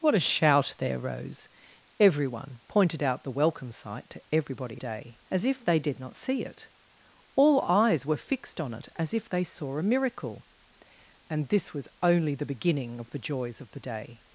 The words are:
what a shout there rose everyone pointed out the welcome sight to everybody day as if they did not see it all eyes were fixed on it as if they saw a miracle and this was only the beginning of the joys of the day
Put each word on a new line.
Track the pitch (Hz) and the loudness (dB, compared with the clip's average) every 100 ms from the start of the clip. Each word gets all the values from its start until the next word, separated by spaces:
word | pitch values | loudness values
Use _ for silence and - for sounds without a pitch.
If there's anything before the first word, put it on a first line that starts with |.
what | 311 | 4
a | 220 | 4
shout | - - 156 143 - - | 2 4 6 6 2 -4
there | 131 131 | -4 -4
rose | 127 120 131 135 - _ - - _ _ | -6 -8 -10 -12 -16 _ -20 -20 _ _
everyone | 202 147 135 117 - 123 - | 4 6 -2 -4 -10 -16 0
pointed | 208 185 - | 2 2 2
out | 143 127 | 0 0
the | 143 | -4
welcome | 123 156 - 127 | 2 2 2 -12
sight | 113 110 110 - | -10 -10 -10 -12
to | - _ | -16 _
everybody | 160 147 123 123 | -2 0 -8 -8
day | 117 123 110 - - _ | -8 -8 -8 -10 -20 _
as | 185 | -2
if | 233 269 | 0 0
they | - 165 | 2 2
did | 147 127 | 2 -4
not | 127 - | -10 -8
see | - 269 | -4 -4
it | - - - _ _ _ _ _ _ - | -4 -10 -18 _ _ _ _ _ _ 4
all | 294 277 | 6 6
eyes | - 185 226 160 | 4 4 4 2
were | 139 156 | 2 -2
fixed | - 262 - - | -2 -6 -6 -8
on | 135 | -6
it | 110 - - | -8 -10 -6
as | 160 | -2
if | 226 - | -2 -2
they | 180 | -2
saw | 180 - 139 139 | -2 -4 -4 -2
a | |
miracle | 190 262 262 - 123 101 - _ _ _ - - - _ _ | 0 0 0 -4 -8 -8 -16 _ _ _ -20 -20 -20 _ _
and | 156 143 | -4 0
this | 202 - | 0 0
was | 147 - _ | -10 -10 _
only | 175 175 156 | 4 4 2
the | 139 | -2
beginning | 139 123 175 147 120 120 | -4 0 0 0 -4 -8
of | 117 | -8
the | 143 | -8
joys | - 139 120 117 | -6 -4 -4 -8
of | 120 | -12
the | 131 | -10
day | 127 110 120 117 _ | -8 -8 -10 -16 _